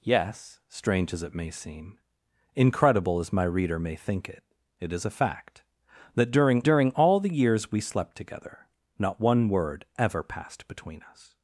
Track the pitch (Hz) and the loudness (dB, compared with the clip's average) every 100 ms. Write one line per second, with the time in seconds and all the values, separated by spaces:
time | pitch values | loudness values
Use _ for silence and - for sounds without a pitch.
0 | 113 120 90 - - - _ - - 95 | 2 0 0 -10 -18 -20 _ -6 0 0
1 | 87 85 85 85 82 - 82 78 85 - | -2 -6 -8 -8 -10 -12 -14 -14 -16 -20
2 | _ _ _ _ _ - 127 - 147 107 | _ _ _ _ _ 2 2 6 4 4
3 | 90 87 85 98 90 90 90 82 82 80 | 2 -2 -2 0 0 0 -2 -2 -4 -6
4 | - 95 - - _ _ _ _ 85 87 | -6 -6 -8 -18 _ _ _ _ -8 -6
5 | 107 - 120 71 - - _ _ _ - | -6 -2 -4 -4 -16 -20 _ _ _ -20
6 | - - 120 135 139 120 143 151 131 139 | -6 0 2 4 4 4 4 4 2 4
7 | 165 196 196 156 120 110 - 107 - 101 | 2 4 0 2 2 2 0 -4 -2 -6
8 | 85 - - - - - _ _ _ - | -6 -10 -16 -14 -16 -20 _ _ _ -6
9 | 98 - 113 120 110 98 78 76 - - | -6 0 2 2 2 0 -2 -8 -14 -2
10 | 113 85 - 85 82 - - - - 80 | -2 -2 -8 -12 -14 -18 -18 -16 -14 -16
11 | - - - _ | -20 -20 -20 _